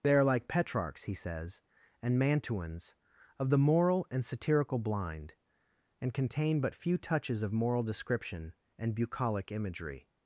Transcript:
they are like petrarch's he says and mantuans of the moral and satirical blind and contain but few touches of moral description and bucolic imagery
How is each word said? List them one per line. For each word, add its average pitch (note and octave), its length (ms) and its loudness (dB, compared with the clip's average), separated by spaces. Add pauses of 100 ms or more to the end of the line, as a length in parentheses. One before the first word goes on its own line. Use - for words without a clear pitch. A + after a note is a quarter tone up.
they C#3+ 120 6
are C#3 80 8
like C3 240 2
petrarch's G#2+ 560 -2
he G#2 100 -4
says E2+ 480 -6 (400)
and B2 160 2
mantuans A#2+ 800 0 (420)
of C3+ 120 0
the C#3 80 6
moral E3+ 540 4
and C3 120 -2
satirical C#3+ 560 0
blind F2+ 560 -4 (640)
and B2+ 140 -4
contain D3+ 480 0
but B2+ 140 -2
few F3 220 0
touches B2 460 -2
of G2+ 100 -2
moral A#2+ 300 2
description G#2+ 680 -4 (240)
and A2+ 180 -2
bucolic A2+ 560 -2
imagery F2+ 580 -6 (160)